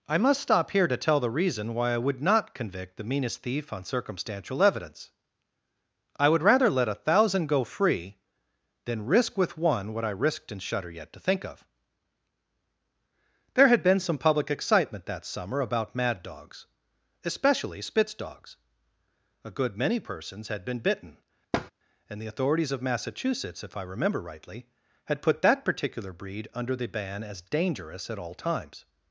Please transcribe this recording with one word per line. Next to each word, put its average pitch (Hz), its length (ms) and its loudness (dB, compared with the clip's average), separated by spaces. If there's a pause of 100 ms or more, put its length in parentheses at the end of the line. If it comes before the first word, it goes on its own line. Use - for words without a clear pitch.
I 156 100 0
must 262 240 4
stop 185 300 2
here 190 160 4
to 143 100 0
tell 151 220 4
the 120 120 0
reason 117 420 -2
why 120 200 0
I 120 60 0
would 127 220 0
not 214 340 2
convict 92 420 -8
the 110 60 -8
meanest 127 400 -2
thief 143 280 -4
on 95 120 -8
circumstantial 117 800 -4
evidence. 110 480 -2 (1040)
I 147 100 4
would 156 160 4
rather 233 260 6
let 127 200 2
a 104 60 -2
thousand 180 520 2
go 143 160 2
free 107 540 -2 (680)
than 110 200 -4
risk 190 320 2
with 185 200 0
one 113 360 0
what 113 120 -2
I 110 40 0
risked 110 420 -2
and 98 100 -6
shudder 90 300 -4
yet 82 220 -12
to - 60 -16
think 190 260 0
of. - 220 -12 (1900)
There 269 140 8
had 226 160 6
been 190 160 6
some 160 180 -2
public 151 320 4
excitement 147 560 0
that 87 200 -6
summer 104 360 -4
about 117 340 -2
mad 120 280 0
dogs, 76 440 -14 (560)
especially 139 580 0
spitz 214 320 0
dogs. - 440 -12 (840)
A 110 80 -10
good 110 260 -2
many 170 220 0
persons 98 480 -10
had 101 180 -6
been 123 140 -4
bitten, 120 380 -4 (920)
and 107 120 -8
the 110 60 -6
authorities 139 440 0
of 123 120 -2
Massachusetts, 123 800 -4
if 95 120 -12
I 98 80 -4
remember 117 380 -2
rightly, 87 460 -12 (380)
had 143 180 -2
put - 180 2
that 262 240 4
particular 113 480 -4
breed 98 400 -8
under 120 220 -2
the 123 120 -4
ban 101 360 -6
as 104 180 -10
dangerous 110 680 -2
at 104 80 -4
all 85 160 -8
times. 95 500 -4 (260)